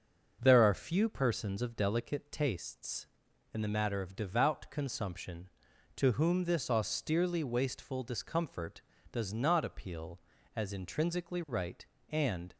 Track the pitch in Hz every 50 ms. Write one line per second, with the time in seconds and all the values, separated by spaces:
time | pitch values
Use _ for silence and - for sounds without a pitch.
0 | _ _ _ _ _ _ _ - 120 131 127 120 113 104 98 - - - 165 190
1 | 220 220 - - 135 123 110 - - 101 98 104 123 120 117 - 101 101 107 120
2 | - - 151 139 - _ - - 151 131 95 80 - - - _ - - - -
3 | - _ _ _ _ _ _ _ _ _ - 113 110 104 104 107 107 104 101 98
4 | 95 92 98 - 107 92 95 117 131 156 151 - - - - 151 143 131 - -
5 | 107 92 87 - - - 85 85 90 - _ _ _ _ _ _ _ _ - -
6 | - 131 117 101 156 170 175 180 180 170 175 156 - - 123 110 107 - - -
7 | - - 156 170 180 180 175 170 151 123 117 123 135 131 - - - - 135 131
8 | 127 113 123 - - - - 170 170 - - - 82 82 - - _ _ _ _
9 | _ - - 120 110 95 101 113 123 156 175 165 127 95 - - - 95 85 80
10 | 80 85 85 - _ _ _ _ _ _ _ 113 107 92 98 95 92 - - -
11 | 160 175 160 180 175 - 175 180 165 - 113 101 90 87 - - - _ _ _
12 | _ _ - 156 151 123 95 85 85 92 -